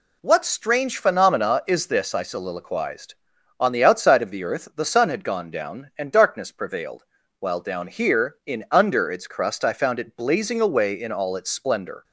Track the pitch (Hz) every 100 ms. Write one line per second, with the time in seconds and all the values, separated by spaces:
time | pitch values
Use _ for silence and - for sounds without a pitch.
0 | _ _ 190 349 - - 214 240 262 -
1 | 196 180 190 135 107 131 - 175 - 110
2 | - 95 90 104 92 87 - 87 73 71
3 | - - _ _ _ _ 127 123 139 220
4 | 180 127 107 95 87 147 - - 151 233
5 | 214 120 92 95 85 80 76 104 139 -
6 | 143 214 214 - 92 _ 98 95 76 58
7 | _ _ _ _ 95 87 92 90 90 -
8 | 226 117 127 _ - 117 - 175 208 127
9 | 80 90 - - 98 - 123 117 131 120
10 | 113 - 123 180 220 226 214 131 101 98
11 | 110 98 95 92 - - 135 110 87 -
12 | _